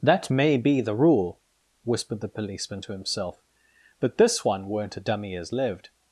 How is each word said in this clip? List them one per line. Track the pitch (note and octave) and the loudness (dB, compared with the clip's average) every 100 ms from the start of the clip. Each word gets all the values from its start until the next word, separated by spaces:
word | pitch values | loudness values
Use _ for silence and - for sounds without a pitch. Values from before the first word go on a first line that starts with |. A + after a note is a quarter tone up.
"That | B2 F3+ - | 4 2 2
may | C3 D3+ C3+ | 2 4 4
be | C3+ C#3 | 2 2
the | A2 G#2+ | 0 4
rule," | D#3+ B2+ F#2 - _ _ _ _ | 4 4 2 -8 _ _ _ _
whispered | A#2 A#2 - A2 | -4 -4 -4 -8
the | G#2+ | -8
policeman | - G2+ G2 - G2 | -8 -8 -8 -10 -10
to | F#2 | -10
himself, | G2 F2+ - F2+ - _ _ _ _ _ _ | -10 -8 -6 -6 -10 _ _ _ _ _ _
"but | B2+ - | -4 4
this | A#3 - | 4 4
one | A#2 G2 G2 | 0 -2 -2
weren't | G#2+ G#2 - | -4 -4 -6
a | |
dummy | G#2+ G#2 G2+ | -4 -4 -4
as | F2+ E2+ | -8 -6
lived!" | A#2+ B2+ F#2 - _ _ | -4 -2 -4 -14 _ _